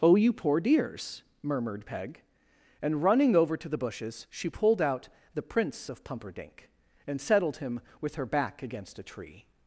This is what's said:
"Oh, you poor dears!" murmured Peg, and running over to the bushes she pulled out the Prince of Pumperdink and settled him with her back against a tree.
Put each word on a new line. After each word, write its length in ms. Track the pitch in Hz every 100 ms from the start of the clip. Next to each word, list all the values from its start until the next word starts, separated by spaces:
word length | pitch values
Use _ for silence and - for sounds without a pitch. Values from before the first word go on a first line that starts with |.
"Oh, 140 | 165
you 180 | 196 226
poor 260 | - 160 151
dears!" 640 | 190 302 117 - - - _ _
murmured 420 | 143 139 117 104
Peg, 380 | - 101 98 160 _ _ _ _ _ _
and 220 | 147 151
running 320 | 175 247 277 180
over 220 | 160 156
to 100 | 151
the 100 | 143
bushes 480 | 120 - 113 - -
she 200 | - 170
pulled 300 | - 214 208
out 300 | 151 127 - _ _
the 80 | 147
Prince 480 | - - 180 - -
of 160 | 123
Pumperdink 680 | - 120 101 90 78 - - _ _ _ -
and 140 | 139
settled 360 | - 208 170 -
him 240 | 135 120 - -
with 140 | 147
her 120 | - 123
back 360 | 147 120 -
against 360 | 123 110 95 -
a 40 |
tree. 460 | - - 80 87 _ _